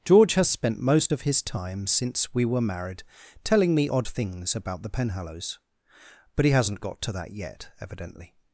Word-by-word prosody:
"George 205 +5 +8
has 185 -4 +4
spent 115 -4 -1
most 150 +4 +3
of 145 -3 -1
his 145 -1 +2
time 95 -2 -7
since 125 +5 0
we 120 0 +1
were 125 +1 0
married 95 -4 -5 0.4
telling 195 -6 +4
me 145 -1 +2
odd 130 -5 -1
things 90 -5 -4
about 95 -3 -7
the 110 - -8
Penhallows, 95 -9 -6 0.8
but 145 - +2
he 145 - +6
hasn't 105 -8 +2
got - - -9
to - - -3
that - - -9
yet, - - -12
evidently." - - -14
120 Hz, 185 wpm, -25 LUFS, 95-145 Hz, 0.8 s, George